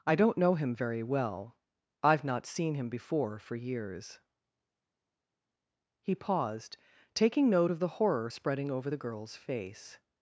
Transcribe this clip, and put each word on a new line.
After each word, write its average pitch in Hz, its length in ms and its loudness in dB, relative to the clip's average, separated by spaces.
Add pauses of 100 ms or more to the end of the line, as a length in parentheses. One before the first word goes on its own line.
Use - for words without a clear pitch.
I 156 100 4
don't 208 220 4
know 180 180 4
him 143 180 0
very 117 300 -2
well. 117 540 -4 (460)
I've 147 200 6
not 127 220 -2
seen 160 300 -2
him 127 140 -4
before 117 500 -2
for - 160 -8
years." 117 640 -8 (1800)
He 190 120 -2
paused, 123 640 -2 (380)
taking 240 340 4
note 180 240 4
of 165 100 -2
the 175 200 -2
horror 127 300 2
spreading 139 420 -2
over 131 200 -4
the 143 100 -4
girl's 110 380 -8
face. 107 600 -8 (240)